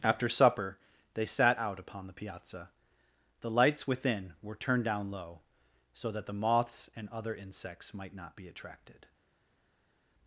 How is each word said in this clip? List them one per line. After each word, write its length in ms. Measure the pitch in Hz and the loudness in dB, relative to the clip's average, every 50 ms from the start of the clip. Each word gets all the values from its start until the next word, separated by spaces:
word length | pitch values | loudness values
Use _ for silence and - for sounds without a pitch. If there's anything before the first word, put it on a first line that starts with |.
| - | 4
After 240 | 113 110 - 123 117 | 2 2 2 0 -2
supper 480 | - - 135 123 - - 98 95 92 _ _ _ _ _ _ _ _ | 6 8 8 8 8 4 -6 -6 -8 _ _ _ _ _ _ _ _
they 120 | 113 110 | -4 -4
sat 340 | 110 - - 127 120 123 117 | -2 2 4 6 4 4 4
out 200 | 117 104 98 92 | -2 -4 -4 -6
upon 280 | 92 - - 98 95 | -12 -12 -12 -12 -12
the 60 | 92 | -12
piazza. 560 | 90 - 104 104 87 90 _ - - 90 87 - _ _ _ _ _ _ _ _ _ _ _ _ _ _ | -12 -10 -10 -10 -10 -12 _ -12 -12 -12 -12 -14 _ _ _ _ _ _ _ _ _ _ _ _ _ _
The 100 | - 117 | -6 0
lights 360 | 110 120 127 147 147 - - | 6 8 8 8 6 4 -2
within 460 | - 127 - - 131 113 101 92 92 - _ | -2 -2 0 2 0 0 0 -6 -10 -12 _
were 120 | - 104 107 | -10 -10 -8
turned 300 | - - - 127 123 113 | -4 0 2 2 2 2
down 260 | 113 104 104 101 98 | 2 0 0 -2 -4
low, 300 | 101 95 87 85 85 85 _ _ _ _ _ _ _ _ _ _ _ | -6 -6 -8 -10 -14 -16 _ _ _ _ _ _ _ _ _ _ _
so 180 | - - 113 | -6 -6 -4
that 140 | 101 107 - | -4 -4 -6
the 80 | - 104 | -6 -6
moths 560 | 101 104 110 117 120 120 - - - - - _ | 0 2 4 4 4 4 2 -6 -14 -14 -14 _
and 140 | 113 107 101 | -12 -12 -10
other 220 | 117 113 104 113 107 | -10 -8 -6 -6 -8
insects 600 | 98 101 98 92 - - 92 87 _ - - - | -8 -10 -12 -12 -10 -10 -10 -10 _ -14 -12 -10
might 200 | 101 98 92 98 | -10 -12 -10 -12
not 220 | 95 90 85 _ | -12 -14 -14 _
be 120 | - 92 | -16 -16
attracted. 600 | 87 - - - 87 85 - _ - - - - _ _ _ _ _ _ _ _ _ _ _ _ _ _ _ _ _ _ _ _ _ _ _ _ | -16 -14 -14 -14 -14 -16 -16 _ -20 -20 -20 -20 _ _ _ _ _ _ _ _ _ _ _ _ _ _ _ _ _ _ _ _ _ _ _ _